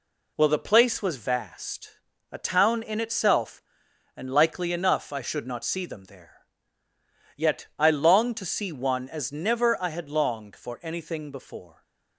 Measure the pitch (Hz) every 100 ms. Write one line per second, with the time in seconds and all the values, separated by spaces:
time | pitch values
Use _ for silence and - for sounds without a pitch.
0 | _ _ _ - 151 143 - 220 247 -
1 | 190 131 - 123 98 - - - - _
2 | _ _ _ 135 - 180 208 233 214 214
3 | 226 - 214 147 113 - _ _ _ _
4 | _ - 131 139 165 170 175 175 185 143
5 | - 139 127 151 123 120 - 196 170 107
6 | 95 95 82 _ _ _ _ _ _ _
7 | _ _ _ - 156 - - - 156 151
8 | 160 196 240 226 180 - 202 139 131 127
9 | 131 156 143 147 185 233 233 226 180 160
10 | 143 151 139 113 104 - 120 120 165 170
11 | 165 160 151 131 - 110 90 - _ _
12 | _